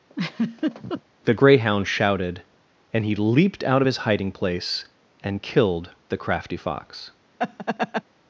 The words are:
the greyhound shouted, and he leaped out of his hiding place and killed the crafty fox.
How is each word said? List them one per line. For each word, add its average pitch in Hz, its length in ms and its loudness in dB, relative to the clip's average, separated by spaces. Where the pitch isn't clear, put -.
the 120 100 4
greyhound 110 540 6
shouted, 92 560 0
and 110 120 0
he 104 120 0
leaped 123 480 2
out 131 180 2
of 135 60 2
his 131 120 0
hiding 98 340 0
place - 540 -4
and 101 200 -4
killed 87 480 0
the - 80 -4
crafty 87 400 -4
fox. - 540 -10